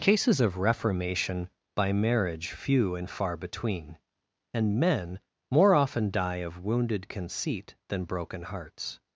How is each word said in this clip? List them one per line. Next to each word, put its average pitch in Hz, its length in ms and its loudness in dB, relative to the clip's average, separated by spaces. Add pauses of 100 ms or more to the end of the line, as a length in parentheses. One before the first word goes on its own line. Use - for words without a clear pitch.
Cases 202 400 4
of 95 160 2
reformation 92 880 0 (280)
by 98 180 2
marriage 101 600 0
few 117 420 2
and 90 120 -4
far 90 300 -2
between, 85 640 -6 (520)
and 110 280 2
men 98 400 0 (320)
more 180 240 6
often 131 340 2
die 92 280 0
of 87 220 -6
wounded 110 480 -2
conceit - 680 -6 (120)
than 92 180 -2
broken 87 360 -6
hearts. - 580 -10 (160)